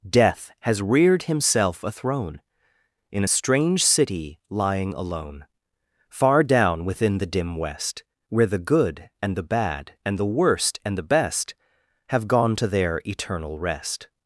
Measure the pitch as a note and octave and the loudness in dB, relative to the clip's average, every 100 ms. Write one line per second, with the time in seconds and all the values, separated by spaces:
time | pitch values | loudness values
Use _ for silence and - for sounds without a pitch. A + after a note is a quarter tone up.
0 | G2 A#2+ G#2+ - - _ A#2 G2+ G2 C3+ | 2 4 4 2 -16 _ -2 -2 2 4
1 | F3 F#3 - D#3 - A#2 G2 E2+ F#2+ - | 4 4 0 -2 2 2 0 -2 -10 -6
2 | B2+ C#3 F2+ D2+ _ _ _ _ _ _ | -6 -4 -6 -10 _ _ _ _ _ _
3 | _ G2+ G2 - - C3+ E3 F3+ - - | _ -2 0 0 0 2 2 0 2 2
4 | C#3+ F2+ D2+ D2+ _ G2+ G2 G2 F#2+ E2 | 0 -2 -8 -14 _ -2 -2 0 -4 -6
5 | F#2 E2 D2+ D2 - _ _ _ _ _ | -6 -8 -10 -16 -20 _ _ _ _ _
6 | _ - C3+ D3 C#3+ B2+ G2 E2 F2 F#2 | _ 2 4 4 4 4 4 2 -4 0
7 | A2 G2 E2+ F#2 E2+ E2 D#2 D2 - - | 0 2 0 -2 -2 -4 -6 -6 -10 -10
8 | _ _ _ A2 A2 F#2+ F2 D#3 G#2 D2+ | _ _ _ 2 2 2 2 2 2 -4
9 | - _ G2+ F#2 D#2+ A#2 G2 D2 C#2+ _ | -18 _ -4 -4 -2 -2 -2 -4 -12 _
10 | G2+ G2 G2+ A#2+ F3 F2 - - G#2 F#2+ | -6 -2 -2 2 2 2 -2 -4 -6 -6
11 | D#2+ D3+ G2+ - - - _ _ _ _ | 0 2 2 -4 -8 -12 _ _ _ _
12 | _ B2+ G#2+ B2 A#2+ A2 A2 G2 F2+ E2 | _ -4 2 2 2 0 0 0 0 -2
13 | - F#2+ - F2+ D#2 D#2 E2+ D2+ - - | -6 -10 -8 -6 -6 -6 -6 -6 -8 -12
14 | - _ | -14 _